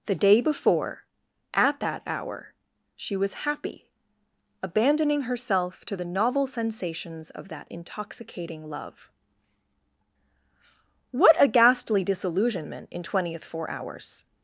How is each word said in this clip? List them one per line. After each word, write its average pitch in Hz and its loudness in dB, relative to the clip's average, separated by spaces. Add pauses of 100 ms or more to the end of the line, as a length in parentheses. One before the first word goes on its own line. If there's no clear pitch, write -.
The 196 0
day 202 6
before, 233 0 (480)
at 247 0
that 160 -4
hour, - -8 (420)
she - -6
was 196 0 (120)
happy, - -8 (720)
abandoning 294 2
herself 202 -2
to 202 -4
the 180 -6
novel 240 0
sensations 180 -6
of - -12
that - -10
intoxicating 170 -10
love. 143 -10 (2000)
What 339 6
a 285 8
ghastly 233 4
disillusionment 175 0
in 175 -6
twentieth 170 -2
four - -6
hours! - -6 (180)